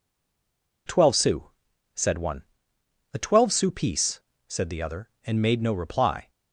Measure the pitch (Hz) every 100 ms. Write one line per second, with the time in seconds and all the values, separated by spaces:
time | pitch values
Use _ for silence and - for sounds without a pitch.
0 | _ _ _ _ _ _ _ _ - -
1 | 151 - 127 78 - _ _ _ _ -
2 | - 82 85 69 _ _ _ _ _ _
3 | _ - - 214 240 - 190 - 131 73
4 | - - _ _ _ - 87 82 80 82
5 | 107 _ - 110 110 117 113 98 85 -
6 | 120 - - _ _